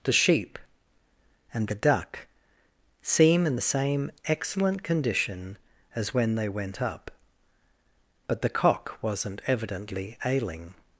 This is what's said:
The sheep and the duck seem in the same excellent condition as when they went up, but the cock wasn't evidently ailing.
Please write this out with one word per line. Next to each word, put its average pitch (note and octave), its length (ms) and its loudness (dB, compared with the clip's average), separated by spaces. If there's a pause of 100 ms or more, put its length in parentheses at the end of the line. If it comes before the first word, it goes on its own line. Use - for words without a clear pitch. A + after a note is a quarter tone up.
The - 80 2
sheep A#2+ 460 2 (960)
and A2 140 0
the G#2 80 -4
duck A2+ 520 2 (720)
seem E3 440 6
in C3+ 120 0
the A#2 60 -2
same C#3 500 0 (160)
excellent F#3+ 560 -2
condition G2+ 760 -2 (380)
as A2+ 200 -4
when A2+ 200 2
they A2 140 0
went G2 320 -4
up, A2+ 300 -4 (1160)
but - 140 -2
the A#2+ 80 0
cock - 520 0
wasn't G2+ 460 -4
evidently G#2 800 -4
ailing. F2+ 480 -4 (260)